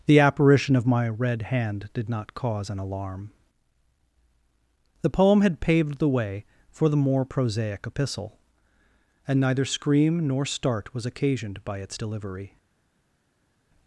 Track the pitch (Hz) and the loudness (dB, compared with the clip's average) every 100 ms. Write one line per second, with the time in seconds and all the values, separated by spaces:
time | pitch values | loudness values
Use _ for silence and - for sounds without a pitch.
0 | - 147 143 - 139 139 - 131 117 120 | 6 6 6 6 6 6 4 2 4 0
1 | 117 107 123 117 104 131 110 101 101 - | 0 -2 -4 -4 -4 -2 -2 -6 -8 -10
2 | 107 113 107 - 123 104 98 98 98 98 | -6 -8 -8 -8 -6 -6 -6 -8 -8 -8
3 | 98 95 104 _ _ _ _ _ _ _ | -8 -10 -14 _ _ _ _ _ _ _
4 | _ _ _ _ _ _ _ _ _ _ | _ _ _ _ _ _ _ _ _ _
5 | 160 - 190 208 202 151 - 165 151 139 | -2 4 6 6 4 0 2 2 2 0
6 | 156 127 107 98 - _ _ - 156 147 | 0 0 -2 -6 -12 _ _ -2 0 2
7 | 135 135 131 - 127 107 107 101 117 - | 2 0 -2 -2 -2 -2 -6 -6 -10 -6
8 | 139 - 98 _ _ _ _ _ _ _ | -6 -6 -12 _ _ _ _ _ _ _
9 | _ _ - 135 131 131 131 - 151 143 | _ _ -2 0 2 0 -2 -4 0 2
10 | 156 170 151 131 139 - 147 110 - 127 | 4 2 -2 -2 -4 -4 -2 -2 -6 -8
11 | 120 - 139 127 107 98 104 98 98 - | -8 -4 -2 -2 -6 -10 -10 -10 -10 -10
12 | 110 107 101 92 98 _ _ _ _ _ | -8 -8 -10 -12 -14 _ _ _ _ _
13 | _ _ _ _ _ _ _ _ | _ _ _ _ _ _ _ _